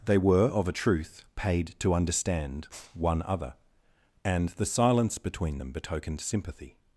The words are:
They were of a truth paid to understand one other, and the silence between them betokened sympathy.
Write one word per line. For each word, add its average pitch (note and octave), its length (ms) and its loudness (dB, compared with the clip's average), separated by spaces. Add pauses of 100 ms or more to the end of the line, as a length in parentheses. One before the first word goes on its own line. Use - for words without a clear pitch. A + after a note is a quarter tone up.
They G#2 120 4
were F#2+ 300 6
of G#2 200 0
a F2 60 -4
truth - 520 0 (120)
paid F2 440 -2
to F#2+ 140 2
understand E2 760 -2 (260)
one E2 300 0
other, E2 300 -6 (720)
and F2 260 0
the - 160 -2
silence A#2+ 520 2
between D#2+ 400 -4
them C2+ 160 -8
betokened D#2 480 -6
sympathy. - 580 -8 (180)